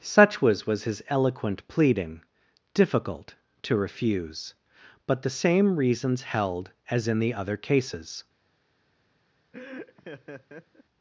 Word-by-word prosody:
Such 210 Hz, 0 st, +7 dB
was 100 Hz, -, +3 dB
was 105 Hz, -1 st, -2 dB
his 110 Hz, -3 st, -5 dB
eloquent 130 Hz, -8 st, -1 dB
pleading, 95 Hz, -, +1 dB, 0.5 s
difficult, -, -, 0 dB, 0.3 s
to -, -, 0 dB
refuse, 95 Hz, -5 st, -3 dB, 0.5 s
but 130 Hz, -1 st, -1 dB
the 135 Hz, -, -2 dB
same 180 Hz, +9 st, +3 dB
reasons 125 Hz, -1 st, 0 dB
held 95 Hz, -6 st, -3 dB, 0.2 s
as 120 Hz, -2 st, -1 dB
in 110 Hz, -1 st, +1 dB
the 115 Hz, +2 st, 0 dB
other 100 Hz, 0 st, -4 dB
cases. 125 Hz, -, -2 dB
115 Hz, 105 wpm, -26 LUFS, 100-135 Hz, 0.5 s, Such